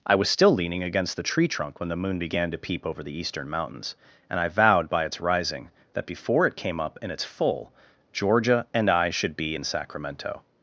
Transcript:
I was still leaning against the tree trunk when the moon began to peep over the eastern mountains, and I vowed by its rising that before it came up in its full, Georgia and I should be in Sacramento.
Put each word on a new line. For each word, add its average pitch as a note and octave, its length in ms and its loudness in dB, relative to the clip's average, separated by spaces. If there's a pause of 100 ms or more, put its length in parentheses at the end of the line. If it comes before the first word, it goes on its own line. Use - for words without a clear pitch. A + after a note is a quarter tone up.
I G#2 100 6
was G2 140 2
still G3 220 6
leaning F2 320 0
against F2+ 320 -2
the F2 80 -6
tree E3 240 2
trunk - 320 -6
when F2 100 -4
the E2+ 60 -2
moon F#2 240 -2
began E2+ 320 -2
to D2+ 60 -4
peep - 280 -6
over D#2 180 -6
the D2 140 -8
eastern D2+ 320 -6
mountains, D2 460 -6 (340)
and F#2 100 -2
I E2+ 80 0
vowed F#2 420 6
by E2 160 0
its - 160 -8
rising E2+ 480 -2 (240)
that - 120 -4
before B2 420 0
it - 80 -4
came E2+ 240 -6
up D#2 220 -4
in G2 100 -6
its D2 120 -8
full, - 480 -4 (400)
Georgia A#2 640 2
and A2 160 4
I F2 200 4
should E2 280 -2
be D#2 180 -4
in C#2+ 100 -6
Sacramento. D2 800 -6 (200)